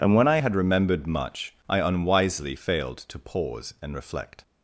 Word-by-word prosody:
And 100 +1 +6
when 120 +4 +7
I 155 +1 +6
had 130 -9 +2
remembered 95 -2 +2
much, 80 -1 -4 0.2
I - - +3
unwisely 90 -5 +2
failed 65 -1 -3
to - - -12
pause - - -6
and 70 -1 -9
reflect. 70 - -10
95 Hz, 170 wpm, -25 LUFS, 80-95 Hz, 0.2 s, when